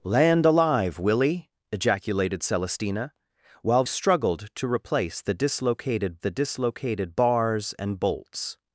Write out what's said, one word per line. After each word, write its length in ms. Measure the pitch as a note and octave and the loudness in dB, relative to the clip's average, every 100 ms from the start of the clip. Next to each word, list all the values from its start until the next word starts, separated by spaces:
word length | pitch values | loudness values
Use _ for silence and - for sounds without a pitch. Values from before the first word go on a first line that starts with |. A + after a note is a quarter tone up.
"Land 420 | F#2 A#2 D#3+ E3 | 2 4 4 6
alive, 540 | D#3+ D#3+ E3 B2+ F#2 E2 | 6 4 4 2 0 0
Willie!" 500 | F#2+ A2+ C#3 F3 - _ _ | 0 2 2 -2 -10 _ _
ejaculated 720 | G2+ A#2 G2 - G2 F#2+ F2+ | -2 0 0 0 0 0 -2
Celestina 680 | - F#2+ F#2 - G#2 G2+ C3 _ _ _ _ _ | -2 -2 -2 -4 -4 -4 -6 _ _ _ _ _
while 220 | G#2+ B2 | 2 2
struggled 640 | B2+ - - F3 A2 E2+ G#2 | 2 0 2 2 2 -2 -6
to 120 | - B2+ | -6 -2
replace 540 | A#2+ - C#3+ F2 - | -2 -2 -2 -2 -4
the 140 | - | -6
dislocated 840 | F#2 C#3 - B2+ A#2 C3+ A2 F#2+ E2+ | -2 -2 0 -2 -2 -2 -2 -2 -4
the 140 | G2+ | -6
dislocated 840 | F2+ A2+ - A#2+ - B2+ G2+ F2+ | -4 -4 -2 -4 -2 -6 -4 -2
bars 600 | E2 A#2+ A#2+ A2+ A2 G#2 - | 2 2 2 0 -2 -4 -6
and 220 | G2+ G2 | -4 0
bolts. 560 | G2+ D#2 - - - - _ | 0 -2 -8 -10 -10 -12 _